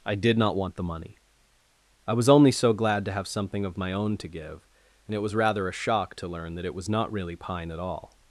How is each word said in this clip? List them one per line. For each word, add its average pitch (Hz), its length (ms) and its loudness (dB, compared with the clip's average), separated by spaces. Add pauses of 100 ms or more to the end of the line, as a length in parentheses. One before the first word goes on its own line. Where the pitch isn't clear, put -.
I 104 100 -2
did 110 220 2
not 107 180 2
want 95 200 -4
the 92 80 -6
money: 82 340 -8 (880)
I 107 60 0
was 117 140 4
only 143 240 10
so 120 220 2
glad 104 320 0
to 101 60 -4
have 95 160 -4
something 101 380 -4
of 90 120 -8
my 92 160 -4
own 104 240 -2
to - 100 -12
give, 78 400 -14 (400)
and 107 80 -6
it 104 40 -2
was 101 160 -4
rather 107 320 2
a 90 60 -4
shock 107 420 -2
to - 120 -12
learn 85 280 -8
that 87 100 -8
it 87 80 -6
was 87 160 -8
not 107 220 -2
really 90 240 -6
pine 85 360 -8
at 80 80 -10
all. 87 340 -8 (160)